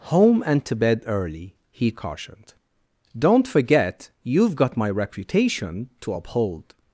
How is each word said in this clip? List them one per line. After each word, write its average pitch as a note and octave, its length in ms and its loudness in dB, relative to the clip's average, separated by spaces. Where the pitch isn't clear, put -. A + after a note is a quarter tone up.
"Home A3 400 4
and D3 200 0
to C3 100 -4
bed A2+ 300 0
early," F#2 500 -6
he A#2 200 -2
cautioned. - 600 -14
"Don't G#3+ 300 4
forget B2+ 640 0
you've E3+ 320 0
got C3 200 0
my G#2+ 140 -2
reputation G2+ 1000 -4
to G#2 120 -6
uphold." F#2+ 640 -6